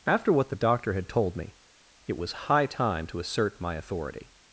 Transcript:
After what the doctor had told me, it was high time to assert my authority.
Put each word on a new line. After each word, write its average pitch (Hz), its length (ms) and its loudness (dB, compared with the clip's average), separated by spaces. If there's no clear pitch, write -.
After 196 280 4
what 139 160 4
the 110 60 -4
doctor 113 380 2
had 92 140 -2
told 90 300 0
me, - 180 -10
it 107 100 -2
was 87 140 -4
high 143 340 2
time 95 420 -2
to 87 140 -8
assert - 400 -2
my 87 160 -4
authority. 78 540 -6